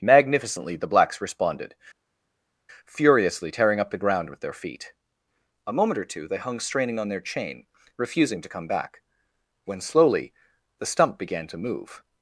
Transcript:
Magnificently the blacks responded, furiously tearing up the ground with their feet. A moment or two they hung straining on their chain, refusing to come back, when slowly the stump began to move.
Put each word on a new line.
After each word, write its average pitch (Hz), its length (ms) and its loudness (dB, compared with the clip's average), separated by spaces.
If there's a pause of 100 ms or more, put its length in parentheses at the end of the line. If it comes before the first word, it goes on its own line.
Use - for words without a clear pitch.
Magnificently 131 720 4
the 85 120 -6
blacks 90 340 4
responded, 87 540 -4 (1120)
furiously 113 640 2
tearing 104 300 2
up 101 100 -2
the 101 80 -6
ground 90 320 -2
with 69 100 -18
their 73 120 -8
feet. - 400 -14 (760)
A 107 60 -6
moment 196 260 0
or 185 60 -4
two 78 240 -12
they 95 80 -4
hung 120 240 -8
straining 120 400 -2
on 104 80 -4
their 98 120 -4
chain, 80 460 -10 (300)
refusing 120 460 0
to - 60 -16
come 85 200 -10
back, - 340 -4 (600)
when 95 160 -10
slowly 117 520 4 (460)
the - 80 -8
stump 139 320 2
began 85 300 -6
to 85 100 -12
move. 101 460 -8 (180)